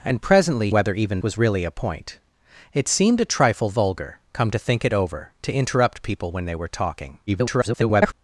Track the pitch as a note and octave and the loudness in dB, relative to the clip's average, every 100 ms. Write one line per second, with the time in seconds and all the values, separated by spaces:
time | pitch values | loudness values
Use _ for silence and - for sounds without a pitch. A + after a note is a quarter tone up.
0 | D3 B2 - G3 E3+ B2 G#2+ G#2 G2+ G2 | -2 -4 4 4 4 0 2 2 2 0
1 | G#2 F#2+ G#2 G#2+ A#2 G2 E2+ - A2 D#2+ | -2 0 -2 0 0 2 -4 -4 -6 -8
2 | - - _ _ _ - - D3 - - | -12 -20 _ _ _ -20 -6 -4 -2 2
3 | G3+ A#3+ A3+ - G3 F3 G#2+ A2 G2 F#2 | 4 4 0 2 2 2 -2 2 0 -2
4 | C#2+ - _ - A2+ G#2+ - A#2+ B2+ G#2 | -10 -14 _ -2 -2 0 -2 0 0 0
5 | F#2 D2+ - _ - C3+ C3 B2+ A#2+ - | 0 -4 -14 _ -4 -2 0 2 2 0
6 | - G2+ F2 F2+ F2 E2 E2+ - F2+ D2+ | -8 -6 -4 -4 -6 -6 -8 -4 -6 -6
7 | C#2 D2 - F#2+ A#2+ B2+ A#2 - A2+ G#2 | -16 -12 -4 -2 0 0 -2 0 2 4
8 | G2+ - | 2 -2